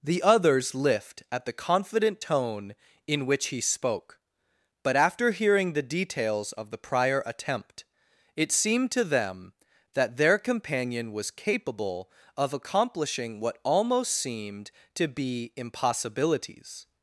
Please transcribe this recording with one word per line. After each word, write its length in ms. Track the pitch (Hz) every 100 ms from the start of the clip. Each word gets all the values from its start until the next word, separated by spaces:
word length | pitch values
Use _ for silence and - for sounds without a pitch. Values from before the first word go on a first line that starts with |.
The 200 | 147 143
others 500 | 185 220 170 131 123
lift 500 | 135 143 107 - - _
at 140 | 123
the 80 | -
confident 680 | - - 185 196 220 214 196
tone 560 | - 147 120 104 101 - _ _ -
in 200 | 147 131
which 200 | 139 -
he 140 | 127
spoke, 600 | - - 127 107 - - _ _ _ _ _ _
but 100 | 135
after 360 | 131 165 - 240
hearing 420 | 185 208 202 185
the 100 | 151
details 720 | 131 165 190 - 110 107 104
of 180 | - 107
the 60 | 110
prior 460 | - 127 127 135 -
attempt, 580 | - - 123 - - - _ _ _ _ -
it 160 | 156
seemed 380 | - 214 233 262
to 100 | 254
them 500 | 190 135 101 92 92 _ _ _ _
that 220 | - 120 120
their 220 | 151 202
companion 720 | - 233 - 135 123 120 113
was 200 | 104 104
capable 800 | - - 220 - 107 101 90 95 _ _ -
of 160 | 139
accomplishing 880 | 139 - 196 240 170 147 - 117 107
what 180 | 113 -
almost 480 | 143 170 233 247 247
seemed 580 | - 135 113 104 101 104 _ _
to 140 | - 160
be 440 | 135 131 123 117 -
impossibilities. 1300 | 120 - 127 117 117 107 156 156 - - - - - _